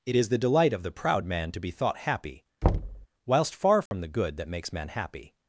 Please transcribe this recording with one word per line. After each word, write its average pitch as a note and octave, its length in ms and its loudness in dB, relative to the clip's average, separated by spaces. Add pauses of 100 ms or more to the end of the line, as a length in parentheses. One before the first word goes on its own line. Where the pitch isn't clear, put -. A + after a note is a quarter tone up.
It B2 120 -4
is A#2+ 140 4
the A#2+ 100 2
delight C3 340 4
of F#2+ 80 -6
the F2 100 -6
proud G2+ 340 -2
man E2+ 260 -2
to G#2 80 -8
be F2+ 100 -4
thought A2 300 -2
happy, D#2+ 440 -6 (800)
whilst C#3 300 2
far G3+ 260 4
from F#2+ 220 -6
the E2 60 -6
good D#2 300 -2
that E2 100 -8
makes F2 240 -8
man D#2 160 -6
happy. D2+ 480 -10 (120)